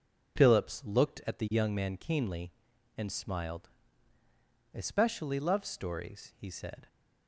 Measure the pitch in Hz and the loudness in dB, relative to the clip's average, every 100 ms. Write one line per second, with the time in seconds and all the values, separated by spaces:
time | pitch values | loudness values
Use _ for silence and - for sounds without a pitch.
0 | _ _ _ - 120 110 - - 110 107 | _ _ _ 6 8 8 4 -10 0 2
1 | 143 - - - 107 110 110 101 95 95 | 2 -2 -8 -4 0 2 2 0 -2 -4
2 | - 160 113 85 87 _ _ _ _ - | -4 -2 -2 -4 -8 _ _ _ _ -8
3 | 104 - - 90 82 85 - _ _ _ | -6 -6 -4 -4 -4 -8 -12 _ _ _
4 | _ _ _ _ _ _ _ 120 - - | _ _ _ _ _ _ _ -10 -4 2
5 | 226 - 151 139 151 202 - - 90 85 | 2 0 -4 -2 0 0 -2 -6 -4 -4
6 | 90 104 - _ 95 - - - - _ | -6 -14 -20 _ -12 -10 -10 -12 -20 _
7 | _ _ | _ _